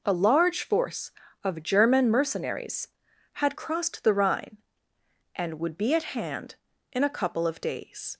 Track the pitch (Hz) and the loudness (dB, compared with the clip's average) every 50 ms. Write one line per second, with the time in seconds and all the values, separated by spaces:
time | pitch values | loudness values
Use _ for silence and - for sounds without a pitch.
0 | _ 202 185 175 185 214 254 311 349 359 339 - - - 214 185 - - - - | _ 0 2 4 4 4 6 4 4 2 0 -4 -2 0 2 2 2 0 -4 -12
1 | - - _ - - - _ _ - 196 170 160 156 - 196 196 220 240 254 269 | -12 -14 _ -20 -20 -20 _ _ -4 -4 -4 -4 -4 2 4 6 6 6 6 4
2 | 262 226 214 247 285 - - 180 160 127 - - - - - - - _ _ _ | 4 4 4 2 2 0 -2 -4 -4 -4 -4 -4 -6 -8 -8 -10 -12 _ _ _
3 | _ _ _ _ _ _ _ - 285 285 - - - - 311 349 330 - - - | _ _ _ _ _ _ _ -2 -2 -2 -2 -4 -6 -4 -4 -2 -4 -6 -8 0
4 | - 226 202 202 196 190 160 - - - - _ _ _ _ _ _ _ _ _ | 2 2 4 4 2 2 0 -2 -6 -12 -18 _ _ _ _ _ _ _ _ _
5 | _ _ _ _ _ _ _ - 175 170 160 151 165 165 156 - 202 247 302 330 | _ _ _ _ _ _ _ -6 -4 -4 -4 -4 -4 -6 -2 -2 0 2 2 0
6 | - - - 254 190 156 139 107 - - - _ _ _ _ _ _ _ _ 247 | 0 -2 -6 -4 -4 -4 -4 -6 -8 -10 -18 _ _ _ _ _ _ _ _ -2
7 | 277 277 - - 202 175 - 170 170 165 165 - - 160 135 - - _ - - | -2 0 0 -2 -4 -2 -2 0 -2 -2 -2 -2 -4 -4 -4 -4 -10 _ -16 -14
8 | - - - | -14 -12 -12